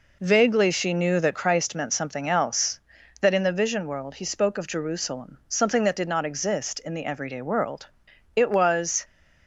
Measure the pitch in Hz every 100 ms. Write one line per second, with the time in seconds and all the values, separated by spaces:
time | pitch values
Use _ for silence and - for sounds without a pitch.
0 | _ _ 180 214 240 220 196 170 180 175
1 | 175 180 160 - 185 175 - 165 135 -
2 | 151 143 143 175 127 - - - _ -
3 | - _ 202 190 190 180 220 226 160 139
4 | 135 - 180 - 202 202 170 165 156 170
5 | - 127 123 - _ - 226 240 208 180
6 | 175 165 151 143 185 180 - - - 165
7 | 139 143 135 127 131 220 113 135 - _
8 | _ _ _ - 220 196 175 170 170 -
9 | - _ _ _